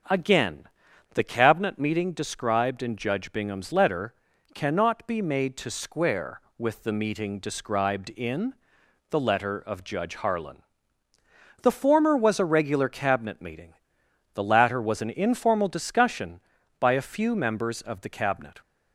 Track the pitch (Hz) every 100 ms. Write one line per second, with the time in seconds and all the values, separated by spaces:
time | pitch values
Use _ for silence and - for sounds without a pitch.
0 | - 190 165 185 101 71 - _ _ -
1 | _ - - 117 131 160 196 - 147 160
2 | 180 156 151 - 120 113 123 127 123 107
3 | 107 101 - 107 104 98 95 175 185 87
4 | 107 _ _ _ _ - 147 165 226 220
5 | - 226 180 135 135 127 123 - - 151
6 | 165 98 73 - _ - 113 107 113 107
7 | 107 107 104 101 104 - - 101 98 101
8 | 92 - 120 139 247 - _ _ _ _
9 | _ 156 120 98 101 101 - 95 - 98
10 | 85 - 107 87 73 65 _ _ _ _
11 | _ _ _ _ - _ 254 - 269 311
12 | 311 285 220 196 175 156 147 143 135 -
13 | 139 131 110 87 87 78 85 _ _ _
14 | _ _ _ - 101 113 120 127 110 107
15 | 113 - 208 240 233 220 196 165 - -
16 | 240 - 87 87 _ _ _ _ 127 131
17 | - - 226 226 117 110 117 113 110 101
18 | - - 104 95 69 - _ _ _